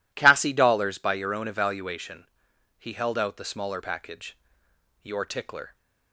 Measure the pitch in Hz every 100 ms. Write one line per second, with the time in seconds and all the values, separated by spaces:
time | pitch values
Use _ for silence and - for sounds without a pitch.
0 | _ - 147 139 147 135 127 110 101 92
1 | 101 98 98 104 110 101 101 98 92 85
2 | - 80 - _ _ _ _ _ 117 107
3 | 120 113 104 - 98 110 101 92 92 82
4 | - 85 - - _ _ _ _ _ _
5 | 98 101 98 131 - 80 - _ _ _
6 | _